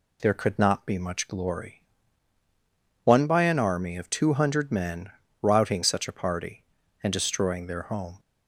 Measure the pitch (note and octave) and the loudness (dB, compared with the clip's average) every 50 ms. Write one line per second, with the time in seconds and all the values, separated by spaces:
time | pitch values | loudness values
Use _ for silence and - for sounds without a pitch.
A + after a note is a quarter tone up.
0 | _ _ _ _ - A2 G2 - - G#2+ G2 - G#2+ G2 G2 - _ - G2+ F#2 | _ _ _ _ 0 0 0 2 -2 -2 2 4 4 4 4 0 _ -6 -6 -4
1 | F2+ F2+ F2+ - - - G#2+ F#2+ F2+ F#2 F2 - - - - _ _ _ _ _ | -4 -6 -6 -8 -8 -6 -6 -4 -4 -4 -4 -4 -8 -12 -18 _ _ _ _ _
2 | _ _ _ _ _ _ _ _ _ _ _ _ _ _ _ _ _ _ _ _ | _ _ _ _ _ _ _ _ _ _ _ _ _ _ _ _ _ _ _ _
3 | _ A#2 A#2 B2+ D3 D3+ E3 E3+ E3+ E3+ E3 D3 A2+ G2 F2+ F2 F2+ F2 F2 F2+ | _ 6 6 6 6 2 2 2 2 2 2 2 2 0 0 -2 -4 -6 -6 -8
4 | E2+ _ - - D#3 D#3 D3 C3 D3+ C#3+ C#3 D3+ D3 C#3 B2 G2 F2+ F2 E2+ E2+ | -8 _ -4 0 0 0 2 2 0 0 0 -2 -2 -2 -2 -2 -2 -4 -6 -8
5 | F#2 G2 - _ _ _ _ _ - G#2 G#2 A2 A2 - G#2 F2+ E2 - - G2 | -12 -14 -20 _ _ _ _ _ 2 4 6 4 4 2 0 0 0 -2 -2 -2
6 | - - - - - F#2 F2 E2+ F2 - G#2 _ _ _ _ _ _ _ _ _ | -6 -8 -8 -6 -4 -4 -4 -4 -6 -10 -14 _ _ _ _ _ _ _ _ _
7 | - G#2 F#2 F#2+ - - - - G2+ F#2 F2+ F2+ F2 F2+ F2 F2 - - A2+ G#2 | -4 -2 -2 -2 -4 -4 -2 -2 -2 -2 -2 -4 -6 -8 -8 -8 -6 -6 -6 -6
8 | F#2 F2 F2+ F#2 _ _ _ _ _ | -6 -10 -14 -18 _ _ _ _ _